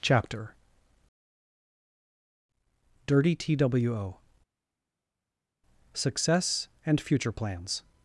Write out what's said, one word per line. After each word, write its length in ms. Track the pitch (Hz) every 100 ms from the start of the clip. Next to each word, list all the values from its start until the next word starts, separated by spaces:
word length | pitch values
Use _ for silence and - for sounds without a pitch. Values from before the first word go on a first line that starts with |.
CHAPTER 520 | - 127 - 107 110 _ _ _ _ _ _ _ _ _ _ _ _ _ _ _ _ _ _ _ _ _ _ _ _ _ -
Dirty 260 | 139 165
TWO. 800 | 160 - 147 135 127 120 113 98 - _ _ _ _ _ _ _ _ _ _ _ _ _ _ _ _ _
SUCCESS 720 | - 135 - - 175 - - - _ -
AND 140 | 151
FUTURE 320 | - 139 120
PLANS. 520 | - 107 90 90 - _ _